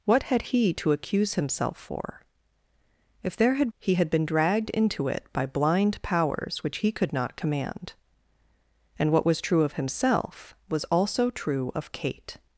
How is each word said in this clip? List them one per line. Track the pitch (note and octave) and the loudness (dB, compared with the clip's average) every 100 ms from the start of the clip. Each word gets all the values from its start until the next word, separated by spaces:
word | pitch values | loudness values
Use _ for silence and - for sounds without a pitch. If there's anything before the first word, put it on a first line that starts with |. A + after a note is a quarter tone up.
What | - B3+ | 4 2
had | - A#3+ | 4 -2
he | - B3 A3 | 2 2 2
to | - D#3 | 2 0
accuse | D3 - G3 G#3 | 0 0 0 0
himself | - C#3+ - B2 - | -2 -2 -2 -4 -6
for? | - - - - _ _ _ _ _ _ _ _ _ _ | -10 -8 -8 -12 _ _ _ _ _ _ _ _ _ _
If | F#3+ | -10
there | - A3+ | 2 2
had | C4+ C4 - | 4 -2 -2
he | - | 0
had | F3+ E3 | 2 2
been | D#3+ | 2
dragged | D#3 D#3+ D#3+ G#3+ A3 | 2 2 2 2 -2
into | - A3 - C#3 | 0 0 0 -2
it | - _ | -4 _
by | - | -4
blind | C3+ C#3 D3 F3+ G#3 G#3 | -2 2 2 4 2 0
powers | - F3 D#3 - - - | -2 0 0 -2 -6 -6
which | D3+ - | -6 -2
he | G#3+ | -2
could | - E3+ | 0 -2
not | C3+ B2 - | 0 -4 -2
command. | D#3 D3 B2+ - F3 - _ _ _ _ _ _ _ _ _ - | -2 -2 -4 -8 -14 -16 _ _ _ _ _ _ _ _ _ -4
And | D3+ | 0
what | D#3+ | 2
was | E3+ E3 | 2 0
true | - E3 | 2 2
of | D3 | 2
himself | - D3 - C4 A#3 - - - - _ | -2 -6 -2 0 0 -2 -12 -20 -20 _
was | D#3 | -6
also | - E3+ G3+ - A#3+ | 0 0 2 0 -2
true | - - C3+ B2+ | -2 -4 -2 -2
of | - - | -6 -8
Kate. | - C#3 - - - _ | -6 -6 -6 -14 -18 _